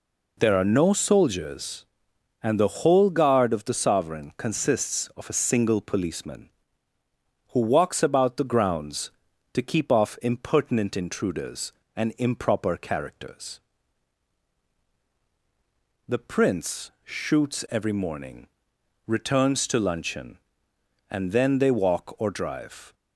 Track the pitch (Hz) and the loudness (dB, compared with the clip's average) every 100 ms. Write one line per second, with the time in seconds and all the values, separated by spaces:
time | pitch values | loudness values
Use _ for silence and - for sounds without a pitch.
0 | _ _ _ _ 113 95 98 117 180 196 | _ _ _ _ 2 4 4 4 4 2
1 | - 202 156 92 76 67 - - _ _ | 4 4 4 0 -8 -10 -12 -14 _ _
2 | _ _ _ _ 113 104 104 - 165 180 | _ _ _ _ -2 2 2 2 4 6
3 | 202 175 147 135 120 113 - 117 - 98 | 6 4 4 4 4 0 -2 -2 2 2
4 | 80 78 73 - 120 98 - 123 - - | 0 -8 -10 -6 -6 -2 -2 -2 -2 -6
5 | - - - - - 123 113 107 - 104 | -8 -14 -8 -6 0 2 2 0 0 -2
6 | 87 - 76 60 - _ _ _ _ _ | -2 -6 -12 -16 -20 _ _ _ _ _
7 | _ _ _ _ _ 127 113 143 180 - | _ _ _ _ _ 0 4 4 4 0
8 | 151 139 127 - 135 120 98 82 73 71 | 2 2 2 0 0 2 2 0 -6 -10
9 | - _ _ _ _ - 123 165 147 120 | -12 _ _ _ _ -6 -2 -2 2 2
10 | 104 - 120 120 - 151 - 117 101 98 | 2 -2 -4 -4 0 0 2 -2 -2 -4
11 | 87 - 104 80 65 62 - _ _ - | -6 -4 -4 -4 -10 -10 -12 _ _ -6
12 | 113 - 123 120 - 101 95 85 - 82 | -4 -2 -2 -2 0 0 0 -4 -4 -6
13 | 71 _ - - - - _ _ _ _ | -6 _ -16 -14 -18 -18 _ _ _ _
14 | _ _ _ _ _ _ _ _ _ _ | _ _ _ _ _ _ _ _ _ _
15 | _ _ _ _ _ _ _ _ _ _ | _ _ _ _ _ _ _ _ _ _
16 | - 120 - - 208 90 - - - _ | -6 -6 -4 2 2 2 -6 -10 -12 _
17 | - - - 151 143 - - 113 107 101 | -14 -10 0 2 2 -4 -6 -4 -2 -2
18 | 90 73 67 60 62 _ _ _ _ _ | -4 -6 -12 -16 -20 _ _ _ _ _
19 | - 110 - 135 135 135 - 120 95 85 | -4 -4 0 2 2 0 -2 0 0 -4
20 | 78 - 64 - _ _ _ _ _ _ | -6 -10 -14 -20 _ _ _ _ _ _
21 | _ 98 95 110 135 135 135 117 95 87 | _ -6 -2 0 2 2 2 2 2 0
22 | - - 107 90 82 67 - - - _ | -4 -4 -4 -4 -8 -8 -12 -18 -20 _
23 | _ | _